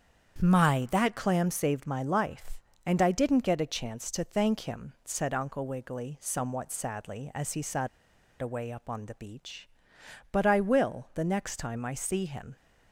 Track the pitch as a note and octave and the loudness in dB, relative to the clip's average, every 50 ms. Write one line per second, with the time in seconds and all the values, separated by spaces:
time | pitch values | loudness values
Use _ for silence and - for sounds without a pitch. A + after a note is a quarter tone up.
0 | _ _ _ _ _ _ _ - F3 F3 F#3 F3+ E3+ D#3 C#3 C3 B2+ B2 - F#3+ | _ _ _ _ _ _ _ 2 6 6 8 8 8 6 6 2 0 2 2 2
1 | A#3 A3+ - - - G3+ F3+ F3 F3 F3+ - - - D3 C#3+ C3+ - D3 C3+ C3 | 2 2 0 0 0 2 4 4 4 2 0 2 2 2 2 0 -2 -6 -4 -4
2 | C3 C#3 F3+ G#3+ G#3 - - - - - - - _ _ _ - _ E3+ F3+ F3+ | -2 0 0 0 0 -2 -6 -10 -6 -6 -6 -6 _ _ _ -8 _ 0 4 6
3 | F#3 F3+ F#3 F#3 C#4 D4 C#4 C4 - F#3+ F3 D#3 D#3 - - - C3 A2+ A2 A#2+ | 6 4 6 4 4 4 4 4 4 2 2 2 0 -4 -4 -6 -6 -6 -8 -8
4 | - - - - E3 - - G#3 G#3 A3 A3 - - - A#2+ - B2+ C#3 - _ | -8 -6 -4 -4 -4 -2 0 2 2 2 2 0 -4 -8 -8 -8 -12 -14 -16 _
5 | _ - - - D3+ C#3 C3+ C3 C3+ C#3 - C#3+ C#3 C3 C3+ B2+ A#2+ - B2+ B2 | _ -10 -4 -2 -2 0 0 -2 -4 -4 -4 -6 -4 -4 -4 -6 -6 -8 -8 -6
6 | A#2+ C3 D3+ - - - - C#3+ B2+ B2+ B2+ B2+ - - - - - B2 G#2+ G#2+ | -6 -8 -10 -10 -8 -6 -4 -2 -2 -2 -4 -6 -6 -6 -8 -6 -6 -6 -6 -6
7 | - - G2 A2+ C3+ D3 - - D3 - - D#3+ D3 - - D3 C3 B2+ _ _ | -8 -8 -10 -10 -10 -8 -6 -6 -6 -4 -4 -6 -6 -4 -2 -2 -2 -2 _ _
8 | _ _ _ _ _ _ _ _ B2+ A#2+ A#2+ A#2+ A#2+ A#2 A#2+ A#2 _ - A#2 G#2+ | _ _ _ _ _ _ _ _ -8 -6 -4 -6 -6 -6 -8 -10 _ -8 -8 -8
9 | G#2+ G#2 A2+ _ A2+ G2+ G#2+ B2+ _ - - - - _ _ _ _ _ _ - | -8 -10 -12 _ -14 -14 -14 -14 _ -16 -16 -16 -18 _ _ _ _ _ _ -20
10 | - - - - - _ - G3 F#3+ G#3 G3+ G3+ G3+ F#3+ B3+ C#4 F#3+ A2+ - - | -20 -20 -20 -20 -16 _ 0 4 6 6 6 6 4 4 4 4 4 2 -2 -8
11 | B2+ - - D#3 D#3+ E3+ F#3+ G3+ - - - - - A#2+ A2+ A#2 A#2+ A#2+ C3+ - | -12 -8 -4 -2 0 0 0 -2 -2 -6 -8 -6 -6 -6 -4 -4 -4 -6 -6 -6
12 | - - F#3 F#3+ F#3+ D#3 C#3+ - - - C3+ _ _ _ _ _ _ _ | -4 -2 -2 -2 -2 -4 -6 -10 -12 -12 -16 _ _ _ _ _ _ _